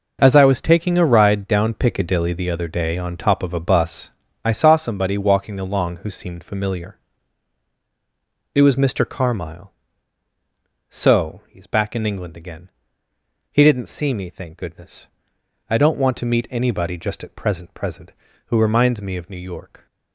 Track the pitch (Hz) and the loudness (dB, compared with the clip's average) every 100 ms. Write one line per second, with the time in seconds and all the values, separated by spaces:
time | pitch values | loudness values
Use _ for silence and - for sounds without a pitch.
0 | _ - 131 147 139 131 - 165 180 175 | _ 4 6 8 6 4 2 2 2 2
1 | 160 117 104 104 101 104 113 110 123 - | 4 6 6 2 0 0 0 0 0 0
2 | 87 87 85 87 87 85 85 82 82 85 | -2 0 0 -2 -4 -4 -4 -4 -2 -4
3 | 87 87 - 98 90 85 82 92 82 - | -6 -2 0 0 -2 -4 2 2 2 -6
4 | - _ _ _ 113 117 156 160 - 101 | -12 _ _ _ -4 2 4 4 0 -4
5 | 95 101 101 98 - 98 95 98 87 87 | -2 0 2 2 0 -8 -4 -2 -4 -6
6 | 107 - 90 87 - 98 98 92 85 - | -10 -8 -10 -10 -10 -6 -4 -4 -8 -18
7 | _ _ _ _ _ _ _ _ _ _ | _ _ _ _ _ _ _ _ _ _
8 | _ _ _ _ _ 143 143 131 135 - | _ _ _ _ _ 4 4 4 0 0
9 | - - 123 110 80 82 95 _ _ _ | -4 0 -2 -2 -8 -12 -18 _ _ _
10 | _ _ _ _ _ _ _ _ _ - | _ _ _ _ _ _ _ _ _ 0
11 | 139 107 78 - _ - - 110 107 117 | 4 4 2 -8 _ -20 -4 -2 -2 -4
12 | 107 98 87 85 85 82 90 _ _ _ | -4 -4 -8 -12 -14 -16 -18 _ _ _
13 | _ _ _ _ _ - 147 127 101 - | _ _ _ _ _ 4 4 4 -4 -6
14 | 147 113 90 - 85 80 85 85 82 - | -4 -4 -6 -10 -14 -10 -10 -10 -18 -18
15 | - _ _ _ _ _ _ 117 151 127 | -18 _ _ _ _ _ _ 2 2 2
16 | 131 120 120 117 - 123 123 95 85 87 | -2 -2 -2 -2 -2 -4 -2 -2 -4 -4
17 | 101 - 87 - 110 90 85 - 95 82 | -8 -8 -14 -4 -4 -4 -8 -8 -8 -8
18 | 85 _ _ _ _ 117 107 113 123 113 | -20 _ _ _ _ 0 2 2 0 -2
19 | 98 92 82 90 90 85 87 - _ _ | -6 -8 -8 -12 -10 -12 -12 -20 _ _
20 | _ | _